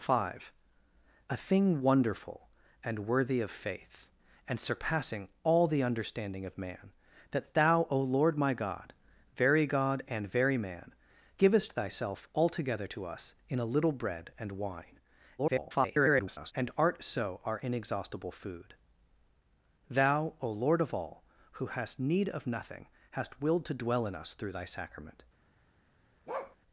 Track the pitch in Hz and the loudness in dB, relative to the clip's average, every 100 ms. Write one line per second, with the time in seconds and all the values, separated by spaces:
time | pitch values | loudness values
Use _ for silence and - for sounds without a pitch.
0 | - 123 92 - - _ _ _ _ _ | 4 2 2 -8 -16 _ _ _ _ _
1 | _ _ - 120 - 190 196 151 127 135 | _ _ -6 -6 2 4 4 4 6 6
2 | 117 98 - - - _ _ _ 123 107 | 4 0 -10 -14 -18 _ _ _ -6 -4
3 | 101 127 127 127 104 - 104 90 - - | 0 2 2 0 -2 -6 -8 -8 -12 -20
4 | - _ _ - - 127 - 120 - 160 | -20 _ _ -20 -6 -6 -2 -4 -2 -2
5 | - 107 95 _ 165 165 170 147 123 113 | -2 -6 -8 _ 4 6 6 4 2 0
6 | 104 - 104 95 95 - 92 90 101 _ | -4 -4 -6 -4 -6 -6 -8 -8 -16 _
7 | _ - - 139 - 156 156 165 165 135 | _ -20 -4 -4 0 2 6 4 4 0
8 | 135 131 160 147 139 117 101 87 - - | 2 4 4 4 0 0 -2 -6 -12 -20
9 | _ - _ - 127 156 147 139 135 135 | _ -20 _ 2 4 6 4 2 2 0
10 | - 113 101 123 131 131 98 87 - _ | -4 -6 0 2 4 2 -2 -8 -14 _
11 | _ _ _ - 196 208 - - 98 - | _ _ _ 4 6 6 2 -4 -4 -4
12 | 110 95 - - 165 165 131 107 98 - | -4 -6 -6 2 2 2 -2 -4 -4 -6
13 | 90 82 - - _ 127 117 139 160 135 | -8 -8 -12 -16 _ -2 0 2 2 0
14 | 104 85 85 - 107 98 101 85 - - | -4 -6 -12 -10 -10 -6 -6 -8 -14 -20
15 | _ _ - - 147 131 143 - 131 - | _ _ -20 -2 0 0 -2 0 2 4
16 | 139 139 95 - 151 - 123 - 165 175 | 4 2 0 -8 -8 -4 -4 2 0 0
17 | - - 104 92 117 110 127 123 104 101 | -6 -4 -4 -4 -6 -4 -4 -4 -4 -6
18 | - 98 92 - 101 85 - - _ _ | -4 -8 -8 -10 -10 -10 -14 -20 _ _
19 | _ _ _ _ _ _ _ _ _ 127 | _ _ _ _ _ _ _ _ _ 2
20 | 135 147 160 - 120 104 127 165 147 101 | 4 4 0 -4 -6 0 2 2 2 -2
21 | 78 - _ _ _ - 131 - 113 - | -6 -12 _ _ _ -8 -6 -4 -6 -4
22 | 131 180 202 - - 117 - 92 - _ | 0 0 0 -4 -4 -6 -8 -16 -18 _
23 | _ - 123 - 147 170 - 131 117 120 | _ -8 -8 -4 0 0 -2 -4 0 0
24 | 110 85 80 - 104 90 92 - 85 - | -2 -6 -10 -8 -8 -6 -8 -8 -10 -12
25 | 76 - - _ _ _ _ _ _ _ | -16 -18 -20 _ _ _ _ _ _ _
26 | _ _ - - 539 _ _ | _ _ -8 -8 -8 _ _